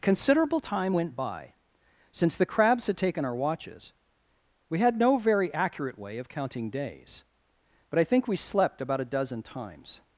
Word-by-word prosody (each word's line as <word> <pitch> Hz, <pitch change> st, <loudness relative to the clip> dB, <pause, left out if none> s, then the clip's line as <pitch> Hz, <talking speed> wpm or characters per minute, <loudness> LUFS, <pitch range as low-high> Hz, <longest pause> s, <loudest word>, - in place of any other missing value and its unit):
Considerable 285 Hz, -, +4 dB
time 190 Hz, -8 st, -2 dB
went 170 Hz, -2 st, -1 dB
by. 130 Hz, -1 st, -7 dB, 0.6 s
Since 170 Hz, -2 st, +1 dB
the 185 Hz, -, +4 dB
crabs 230 Hz, +4 st, +3 dB
had 205 Hz, -3 st, 0 dB
taken 170 Hz, -4 st, -1 dB
our 125 Hz, -2 st, -3 dB
watches, 150 Hz, +6 st, -5 dB, 0.8 s
we 165 Hz, -, -2 dB
had 240 Hz, 0 st, +4 dB
no 255 Hz, +4 st, +5 dB
very 205 Hz, -8 st, +2 dB
accurate 155 Hz, -, -3 dB
way 100 Hz, +2 st, -10 dB
of 125 Hz, 0 st, -9 dB
counting 125 Hz, -6 st, -6 dB
days; 130 Hz, -, -8 dB, 0.6 s
but 160 Hz, -, 0 dB
I 165 Hz, -, +6 dB
think 250 Hz, +4 st, +3 dB
we 205 Hz, -6 st, -1 dB
slept 190 Hz, -4 st, +1 dB
about 135 Hz, 0 st, -2 dB
a -, -, -4 dB
dozen 130 Hz, -3 st, -4 dB
times. 105 Hz, -, -11 dB
165 Hz, 170 wpm, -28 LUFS, 130-210 Hz, 0.8 s, I